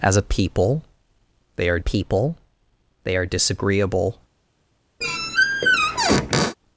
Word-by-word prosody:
As 100 0 +4
a 100 - +3
people 110 - -1 0.7
they 90 - 0
are 85 0 +1
people 125 - -2 0.7
they 95 - -1
are 90 0 0
disagreeable. 95 +2 0
100 Hz, 80 wpm, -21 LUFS, 90-105 Hz, 0.7 s, As